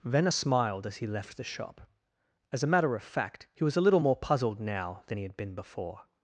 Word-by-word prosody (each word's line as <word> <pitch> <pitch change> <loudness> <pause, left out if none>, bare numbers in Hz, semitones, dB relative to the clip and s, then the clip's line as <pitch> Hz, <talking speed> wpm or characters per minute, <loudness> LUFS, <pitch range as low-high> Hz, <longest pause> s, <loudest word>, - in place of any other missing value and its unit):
Venner 145 +9 +4
smiled 120 - +2
as 100 -1 -7
he 115 - -5
left 105 -1 -6
the - - -9
shop. - - -8 0.7
As - - -1
a - - +3
matter 155 -7 +5
of 105 - -8
fact, - - -5
he 160 - -1
was 150 - +1
a 175 - +5
little 195 -1 +8
more 135 -6 +5
puzzled 120 -7 0
now 95 -4 -5
than 115 - -5
he 100 - -5
had 95 0 -10
been 100 -2 -8
before. - - -10
115 Hz, 230 wpm, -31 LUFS, 100-150 Hz, 0.7 s, little